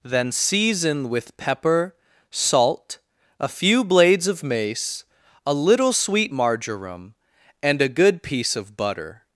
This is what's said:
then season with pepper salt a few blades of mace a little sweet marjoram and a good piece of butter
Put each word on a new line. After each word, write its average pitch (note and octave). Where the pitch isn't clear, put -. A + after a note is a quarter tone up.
then B2
season E3+
with A#2+
pepper E3
salt -
a -
few A3
blades F3+
of F#3+
mace A2+
a C#3+
little A#3
sweet G#3
marjoram A2
and C#3+
a C3+
good E3+
piece B2
of G#2
butter F#2+